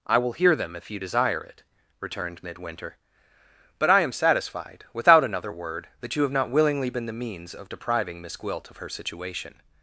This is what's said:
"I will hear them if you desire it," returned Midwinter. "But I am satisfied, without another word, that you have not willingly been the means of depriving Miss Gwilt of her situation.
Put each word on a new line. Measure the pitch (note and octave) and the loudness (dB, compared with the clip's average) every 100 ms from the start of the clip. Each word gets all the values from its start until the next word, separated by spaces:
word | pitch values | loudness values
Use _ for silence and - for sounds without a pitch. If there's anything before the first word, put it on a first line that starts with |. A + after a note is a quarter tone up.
| - | 4
"I | A#2+ | 2
will | B2 | 2
hear | A#2 F3+ | 4 4
them | C#3 E2+ | 4 0
if | F2 - | -6 -8
you | G#2 | -8
desire | F#2 A#2 B2 E2 | -2 0 2 0
it," | D#2+ - _ _ _ _ | -6 -20 _ _ _ _
returned | G2 G2+ F2 F2 | -8 -6 -8 -8
Midwinter. | F2+ E2+ F2 E2 E2+ - _ _ _ _ _ _ _ _ | -12 -10 -10 -10 -12 -14 _ _ _ _ _ _ _ _
"But | D#3 | 4
I | G3 | 6
am | D3+ | 4
satisfied, | - E3 A#2 - F2+ E2 F2+ - | 2 2 2 -2 -10 -10 -18 -10
without | A2+ C#3 E3 | 2 8 8
another | B2+ F#2+ G#2 | 6 -2 -6
word, | E2+ E2+ E2 - _ | -8 -8 -8 -10 _
that | A#2+ | -6
you | D3 | 0
have | C#3+ | 2
not | C#3 A#2+ | 2 2
willingly | C#3 D#3 C#3+ B2+ | 4 4 2 -2
been | B2 | -2
the | A#2 | -4
means | A2+ B2 F2+ E2+ | -6 -6 -6 -10
of | - G2 | -12 -12
depriving | G#2 - A#2 F#2 E2+ | -8 0 0 0 -6
Miss | E2+ - | -10 -8
Gwilt | G2+ F2 - | -4 -6 -8
of | - | -12
her | E2+ | -10
situation. | - E2 E2+ F2+ F2+ - - _ _ | -8 -8 -8 -8 -8 -10 -16 _ _